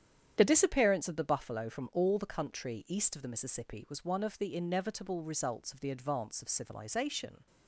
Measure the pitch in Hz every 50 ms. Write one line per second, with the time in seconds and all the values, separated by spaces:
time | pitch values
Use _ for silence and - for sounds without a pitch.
0 | _ _ _ _ _ _ _ - 208 214 311 311 - 320 - 285 240 202 196 175
1 | - - 156 156 151 147 147 - - - 120 110 113 113 - - 127 - - 175
2 | 180 190 202 208 202 - - - 151 139 - - - 127 117 104 - - 175 202
3 | - - - 147 135 123 117 - - 123 - - 113 - - 104 - _ 147 -
4 | - 175 180 190 208 220 - - 202 185 135 170 175 175 180 185 185 220 - -
5 | 196 190 185 170 156 156 156 - - 131 117 - - - - - - 139 135 127
6 | 127 143 143 127 110 107 - - - - - - - - 113 104 107 110 - 226
7 | 269 294 - - - - - - - _ _ _ _